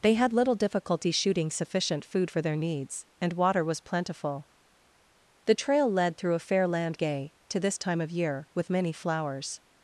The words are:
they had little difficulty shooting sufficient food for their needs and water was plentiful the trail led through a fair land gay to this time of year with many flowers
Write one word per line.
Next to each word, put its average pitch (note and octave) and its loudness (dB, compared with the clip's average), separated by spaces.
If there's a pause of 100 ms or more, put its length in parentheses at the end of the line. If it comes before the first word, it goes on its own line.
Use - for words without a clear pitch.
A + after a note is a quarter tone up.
they A3 6
had A#3+ 2
little B3 4
difficulty F#3+ 0
shooting E3+ 0
sufficient E3 -2
food F#3 -2
for E3+ -2
their D#3 -2
needs D#3+ -4 (120)
and F3 -2
water F3+ 2
was D#3+ -2
plentiful D#3 -6 (1000)
the A3 6
trail C#4 2
led F3 2
through F3 0
a E3 0
fair F#3+ 2
land E3+ -2
gay D3 -4 (140)
to F#3 -2
this G3 0
time E3+ -2
of D#3+ -4
year D#3 -2
with F3 -2
many F#3 0
flowers D#3 -6 (240)